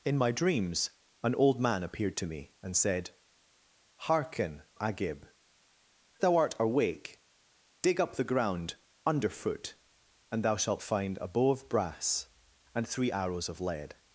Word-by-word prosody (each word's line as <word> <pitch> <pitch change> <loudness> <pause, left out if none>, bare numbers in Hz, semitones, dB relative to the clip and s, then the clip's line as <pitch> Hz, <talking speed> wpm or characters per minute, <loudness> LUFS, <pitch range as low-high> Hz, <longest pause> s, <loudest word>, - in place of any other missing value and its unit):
In 140 0 +2
my 120 -3 +4
dreams 120 - +2 0.3
an 120 +2 +2
old 135 -2 +6
man 115 -7 +2
appeared 95 +3 -3
to 95 - 0
me 80 -4 -10
and 90 -1 -7
said, 90 -3 +4 0.9
"Hearken, 155 - -1 0.2
Agib! - - -3 0.9
Thou 180 -3 +6
art 160 -2 +4
awake 115 +5 +1 0.6
dig 180 0 +4
up 175 - 0
the 130 - +1
ground 105 -10 0 0.3
underfoot, - - -1 0.6
and 115 -1 -1
thou 110 -1 +3
shalt 105 +1 +1
find 100 -3 -1
a 90 - -7
bow 120 +7 +4
of 135 0 -2
brass 90 -7 +1 0.5
and 115 0 -1
three 125 +1 0
arrows 90 -2 -2
of 85 0 -10
lead. 85 -6 -5
110 Hz, 145 wpm, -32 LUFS, 90-130 Hz, 0.9 s, old